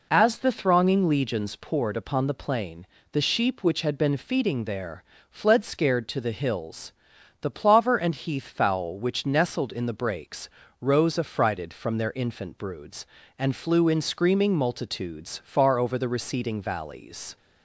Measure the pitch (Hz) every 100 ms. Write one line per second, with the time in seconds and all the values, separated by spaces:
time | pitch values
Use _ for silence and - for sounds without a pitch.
0 | _ 160 233 - 262 - 190 175 185 196
1 | 180 147 127 113 104 - - 151 113 107
2 | - 139 135 139 - 127 92 82 92 _
3 | _ 147 147 - 240 254 175 156 156 143
4 | 147 139 - 262 214 131 107 98 90 78
5 | _ _ _ - 208 220 - - 147 123
6 | 113 139 117 107 139 98 80 - - _
7 | _ _ - _ 143 - 208 214 226 233
8 | 170 151 - 139 - - 107 95 85 98
9 | 120 - 143 143 175 - 127 117 120 110
10 | 120 90 71 - - - - _ 127 143
11 | 165 170 156 - 113 98 85 - 123 113
12 | 110 127 120 - 92 - 101 82 76 -
13 | - - - - 135 127 165 170 165 160
14 | 147 - 175 196 202 175 123 - 120 -
15 | 90 78 82 - - - 135 123 123 123
16 | 123 120 - 127 117 107 98 87 78 65
17 | 58 - - - _ _